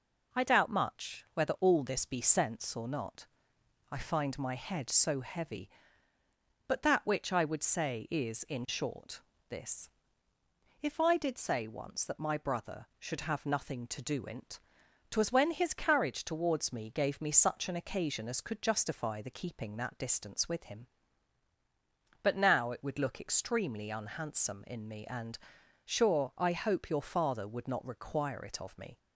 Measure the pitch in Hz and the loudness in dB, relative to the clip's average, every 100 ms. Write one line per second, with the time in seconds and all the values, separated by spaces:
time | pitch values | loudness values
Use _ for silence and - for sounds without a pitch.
0 | _ _ _ 247 254 233 170 202 127 - | _ _ _ -2 4 4 6 2 0 -2
1 | - - - - 151 - 185 170 127 135 | -12 -12 -8 -2 0 4 6 6 4 -2
2 | - 127 - - 131 113 - 117 117 139 | -2 2 6 6 4 -2 -6 -6 -4 -4
3 | 101 - - _ _ _ _ _ _ 143 | -6 -10 -20 _ _ _ _ _ _ -10
4 | - 160 143 131 131 127 - 180 127 - | -2 0 0 -2 -4 -6 -6 -6 2 2
5 | - 139 123 - 160 95 - - _ _ | 4 0 -4 -8 -8 -8 -12 -20 _ _
6 | _ _ _ _ _ _ - 262 302 277 | _ _ _ _ _ _ -2 2 4 4
7 | - 208 - 180 156 156 - 180 151 117 | 2 0 2 0 0 0 2 2 0 -2
8 | - 160 117 113 - 131 123 - 135 - | -2 -2 0 -2 -4 -4 -4 -4 -4 -6
9 | - - _ _ _ - - - - _ | -14 -16 _ _ _ -10 -4 -4 -6 _
10 | _ _ _ _ _ _ _ _ 294 - | _ _ _ _ _ _ _ _ -4 2
11 | 320 339 277 240 - 135 110 110 - - | 4 4 2 -2 0 0 -2 -8 -8 -6
12 | - - 156 151 - 120 - 92 - _ | -4 -2 -2 -2 0 -2 -4 -12 -14 _
13 | - 160 165 151 143 143 - 127 120 - | -8 -6 -2 -2 0 -2 -2 -8 -6 -8
14 | 127 143 - 120 _ - _ _ _ _ | -4 -4 -4 -12 _ -16 _ _ _ _
15 | _ 220 214 254 302 311 349 - - 294 | _ 0 4 4 4 2 0 2 4 4
16 | 156 - - 160 170 156 - 120 110 - | 2 -2 -6 -2 0 2 0 -4 -6 0
17 | 143 143 151 - 185 - - 175 - 202 | 0 0 6 8 8 6 -6 -6 -4 -2
18 | 160 - 113 123 - 226 - 214 - - | -2 -2 -4 -4 -6 -2 0 0 0 0
19 | 113 107 117 - 175 - 107 107 123 - | -4 -4 -10 -8 -8 -6 -8 -4 -6 -6
20 | 127 - 101 - - 170 - 104 123 _ | -2 -2 -2 -4 -2 -2 -6 -16 -16 _
21 | _ _ _ _ _ _ _ _ _ _ | _ _ _ _ _ _ _ _ _ _
22 | _ _ 208 185 196 151 120 123 139 135 | _ _ 0 4 4 4 0 -4 -6 -2
23 | 135 - - - - 233 175 107 107 107 | -2 -2 -2 -2 0 -2 -2 -4 -6 -6
24 | 107 - 151 - - 101 - 117 107 110 | -6 -8 -6 -2 -2 -4 -10 -10 -8 -10
25 | - 123 113 117 - - _ _ - - | -8 -8 -8 -12 -16 -20 _ _ -6 4
26 | 226 156 131 - 180 175 220 190 - 147 | 4 4 0 0 0 0 0 0 0 -2
27 | - 180 156 117 101 120 127 127 127 113 | 0 0 0 -2 -4 -6 -4 -6 -6 -12
28 | - 151 143 117 104 - 92 - - - | -4 -2 -2 -6 -10 -10 -10 -12 -14 -16
29 | _ | _